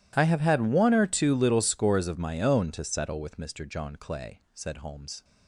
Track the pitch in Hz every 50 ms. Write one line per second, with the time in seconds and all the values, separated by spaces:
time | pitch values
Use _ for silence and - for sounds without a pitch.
0 | _ _ - 185 170 160 170 147 151 165 156 131 113 110 123 170 214 240 233 226
1 | 208 190 - - 156 147 139 127 127 123 117 113 107 - - - 110 104 101 95
2 | 87 87 82 80 85 80 80 80 98 135 143 117 92 80 80 - 78 - - 80
3 | 76 73 78 76 76 73 - - 80 73 - - 80 71 - 82 76 71 73 -
4 | - - 82 69 64 53 - _ _ _ _ - - 80 73 73 73 76 71 71
5 | 71 71 - - _ _ _ _ _